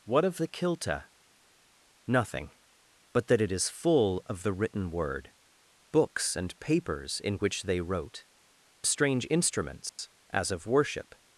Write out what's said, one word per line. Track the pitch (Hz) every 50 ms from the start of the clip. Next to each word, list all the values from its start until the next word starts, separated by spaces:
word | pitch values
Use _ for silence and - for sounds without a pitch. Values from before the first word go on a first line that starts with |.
| _
What | 107 117 147 180
of | 190 175
the | - 165
kilta?" | - - - 175 180 170 160 - 98 73 71 - _ _ _ _ _ _ _ _ _ _ _ _ _ _ _ _ _ _ _ _
"Nothing, | - 123 127 107 - - 67 73 - _ _ _ _ _ _ _ _ _ _ _ _ _
but | 120 113
that | - 127 104
it | 107 90
is | 95 90 - -
full | - - - 170 165 139 110 98 92 90 -
of | - 110 85 92
the | 107 95
Written | 90 107 - - 104 95 87
Word, | 80 87 80 69 67 71 - - _ _ _ _ _ _ _ _ _ _ _ _
books | - 156 143 - _ - - - -
and | - 92 90 - _
papers | - - 156 175 175 - 80 71 67 - - -
in | - 104 101 90
which | 104 98 - - -
they | 92 92 90
wrote, | 85 85 95 87 76 - - - - _ _ _ _ _ _ _ _ _ _ _ -
strange | - - - 147 139 135 123 - -
instruments, | - 170 175 - - 107 82 71 67 - - - _ - - - _ _ _ _
as | - 98 87 92
of | 98 85 -
worship." | 104 123 143 143 - - - - _ - _ _ _ _